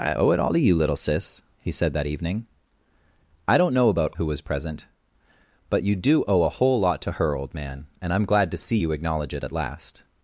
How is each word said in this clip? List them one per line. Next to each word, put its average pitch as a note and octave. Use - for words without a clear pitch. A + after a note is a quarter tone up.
"I D2+
owe G2+
it F3
all -
to E3+
you, A#2
little D2+
sis," -
he -
said E2
that D2
evening. E2
"I A#2+
don't E3+
know B2
about D#2+
who E2+
was D2+
present; D2+
"but -
you G2+
do C3
owe F#2
a D2+
whole B2+
lot F2
to -
her, D2+
old C#2
man, C#2
and F2+
I'm G#2
glad G2
to F2
see A2+
you D#2+
acknowledge D2+
it C2
at B1+
last." C#2+